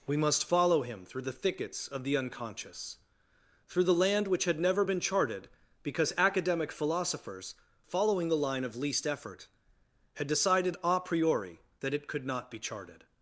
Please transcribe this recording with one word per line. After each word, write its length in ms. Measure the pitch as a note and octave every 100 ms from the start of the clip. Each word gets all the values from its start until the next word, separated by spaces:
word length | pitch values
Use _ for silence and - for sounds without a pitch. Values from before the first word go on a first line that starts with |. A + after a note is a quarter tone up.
| -
We 100 | D3
must 280 | D3+ C#3+
follow 360 | - F3 F3 D#3+
him 240 | B2 G#2
through 160 | F#2 C3
the 80 | C3
thickets 560 | B2+ G3 F#3 G#2+ - -
of 160 | C#3
the 140 | C3 C#3
unconscious, 800 | B2+ - A2+ G#2+ F#2+ - - - _ _ _ _ _ _ _
through 160 | F3+
the 100 | F3+
land 340 | F3 F#3+ G3+ G3
which 180 | F3+
had 140 | F3+ D#3
never 240 | F3+ F#3+
been 180 | F#3+ F#3
charted 480 | - G3 C3 G2+ - _ _ _
because 300 | - D3+ D#3 -
academic 540 | F#3+ G3 E3+ E3+ D3+
philosophers, 800 | - D3+ E3+ F3 C#3+ - F#2+ - - _ _ _
following 420 | F3+ G#3+ F#3+ E3
the 80 | D#3
line 280 | C#3 C3
of 120 | B2+ A2+
least 300 | D3 - D3
effort, 420 | C#3 G#2+ F#2 - _ _ _ _ _ _ -
had 100 | C#3+
decided 500 | D3 G3 F#3 F3+ E3+
a 180 | E3+ F3+
priori 600 | - E3 D#3+ B2+ F#2+ E2+ _ _
that 140 | C3+
it 140 | D3 -
could 180 | C#3+ C3
not 240 | B2+ -
be 80 | A2
charted. 460 | - G#2+ F2+ E2 - _